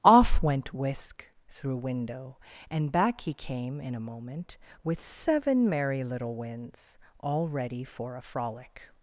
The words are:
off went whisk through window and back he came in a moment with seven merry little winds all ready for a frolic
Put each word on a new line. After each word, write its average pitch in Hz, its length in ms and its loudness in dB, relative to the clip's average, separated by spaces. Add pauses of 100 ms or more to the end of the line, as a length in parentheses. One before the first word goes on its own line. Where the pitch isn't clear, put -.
off 233 380 10
went 143 320 0
whisk - 540 -4 (200)
through 131 300 -6
window 127 640 -6 (320)
and 151 200 0
back 202 300 2
he 156 140 -6
came 127 440 -6
in 131 140 -6
a 117 60 -6
moment 117 580 -10 (240)
with 165 200 -2
seven 269 680 2
merry 139 360 -2
little 120 300 -6
winds 117 640 -12 (220)
all 151 300 -2
ready 127 340 -4
for 123 320 -8
a 127 60 -10
frolic 120 720 -8 (120)